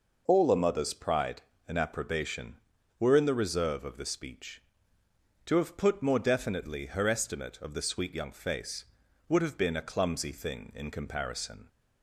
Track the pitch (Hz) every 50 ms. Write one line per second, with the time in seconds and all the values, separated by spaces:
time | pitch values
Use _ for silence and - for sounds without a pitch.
0 | _ _ _ _ _ - 185 196 185 135 101 90 87 87 82 78 73 - - -
1 | - 85 80 76 69 64 62 - _ _ _ _ _ - 85 85 78 78 - 82
2 | 71 65 82 80 73 - - - 64 57 - - _ _ _ _ _ _ _ _
3 | 113 123 139 151 147 143 135 120 110 87 82 87 85 80 73 65 67 69 62 65
4 | 67 - - - - 65 62 _ - - - - _ _ _ _ _ _ _ _
5 | _ _ _ _ _ _ _ _ _ - 151 175 165 - - - 196 202 196 -
6 | - 139 135 120 101 123 127 127 - 120 95 85 - 76 76 71 69 69 78 95
7 | 104 107 113 113 - - 87 71 65 64 - - - 78 73 80 - - - -
8 | 92 - - 80 76 69 - - - 92 78 60 - - - - - - _ _
9 | _ _ _ _ _ _ 156 175 165 151 - - 95 85 82 80 - - - 104
10 | 95 87 82 78 - 73 69 - - 82 67 57 52 - - - 73 76 - 82
11 | 71 67 - 73 67 62 62 - - - - 50 - - _ _ _ _ _ _